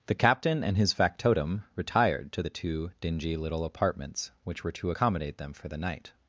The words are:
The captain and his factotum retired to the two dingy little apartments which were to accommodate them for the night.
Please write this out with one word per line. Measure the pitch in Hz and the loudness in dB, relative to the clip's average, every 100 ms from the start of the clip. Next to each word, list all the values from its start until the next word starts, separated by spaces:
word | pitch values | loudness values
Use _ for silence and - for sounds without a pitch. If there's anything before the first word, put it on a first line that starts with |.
| - | -2
The | |
captain | 101 117 131 165 160 | 4 4 4 2 0
and | 101 98 | 2 2
his | 101 | 2
factotum | - 90 - 120 85 76 101 - | 4 2 4 4 4 2 -2 -6
retired | - - 117 113 69 69 | -8 0 4 4 2 -4
to | - | -4
the | 82 | -4
two | - 87 80 85 - | -4 -4 -4 -4 -6
dingy | 85 82 82 80 | -4 -2 -2 -2
little | 80 80 | -2 -4
apartments | 82 - 95 - 71 - - _ | -4 0 0 0 -10 -10 -12 _
which | - 85 | -10 -6
were | 87 | -6
to | - 90 | -4 -6
accommodate | 82 123 87 73 - | 0 0 0 -4 -8
them | 71 | -12
for | 71 80 | -12 -10
the | 76 | -6
night. | 90 78 - _ | -6 -8 -14 _